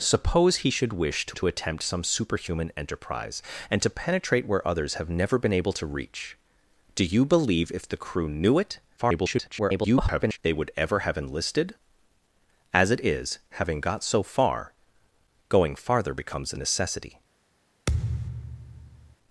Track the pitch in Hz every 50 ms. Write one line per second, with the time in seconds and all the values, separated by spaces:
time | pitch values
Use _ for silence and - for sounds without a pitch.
0 | - - - 110 - - - 170 175 185 175 - - 139 - - 131 117 107 85
1 | 80 73 - - - - - - - 87 - - - 82 80 78 - - - 87
2 | 85 - - - 110 - 107 101 - - 87 80 82 80 - - 85 - - -
3 | - - - 57 110 107 - - - - - - - - 208 202 - - - -
4 | - - 185 185 - - 135 123 - 101 101 92 - 85 87 82 76 73 - -
5 | 85 82 85 85 92 - 127 123 120 113 98 90 90 101 92 - 87 76 71 69
6 | 62 - - - - - - _ _ _ _ _ _ _ _ _ _ _ _ -
7 | 98 80 95 113 135 143 180 170 156 117 90 82 85 - - 87 - _ - -
8 | - - - 92 82 76 73 76 82 104 135 170 202 - - - _ _ _ _
9 | - 120 - 78 - 107 - 123 - - - - 104 95 98 92 107 98 120 139
10 | - - - 73 - 110 - - - 82 82 76 76 - - - 80 82 104 98
11 | 92 92 80 82 71 65 67 85 85 - - 147 170 185 - _ _ _ _ _
12 | _ _ _ _ _ _ _ _ _ _ _ _ _ _ - 90 95 98 120 -
13 | - 101 73 64 64 - - - _ _ - - 90 82 80 73 - 85 101 107
14 | - - - 107 95 - - - 131 107 62 - - - _ _ _ _ _ _
15 | _ _ _ _ _ _ _ _ _ _ - 98 87 73 69 - - - 123 120
16 | 98 71 67 67 - - - 71 67 - - 69 69 - - - 95 - - -
17 | - - - _ _ _ _ _ _ _ _ _ _ _ _ _ _ - - -
18 | - - - - - - - - - - - - - - - - - - - -
19 | - - - _ _ _